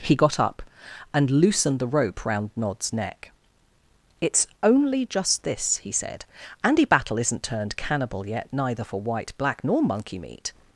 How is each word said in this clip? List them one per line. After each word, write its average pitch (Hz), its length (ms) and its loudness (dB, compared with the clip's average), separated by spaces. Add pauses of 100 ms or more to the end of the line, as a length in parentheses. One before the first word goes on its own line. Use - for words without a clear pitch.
He - 140 4
got 151 240 2
up - 220 0 (520)
and 143 160 4
loosened 147 500 4
the 127 80 0
rope 123 380 0
round 104 300 -2
Nod's 107 360 -2
neck. - 420 -6 (880)
"It's - 280 0 (160)
only 262 420 4
just - 380 -2
this," - 340 -2
he 202 140 -10
said. - 340 -6 (380)
"Andy 302 220 4
Battle 127 320 2
isn't 117 260 -2
turned 107 340 -4
cannibal 120 480 -4
yet 104 260 -6
neither 131 320 -2
for 98 180 -6
white, 113 360 -4
black, 135 260 -2
nor 240 180 2
monkey 107 380 -2
meat. 60 340 -12 (220)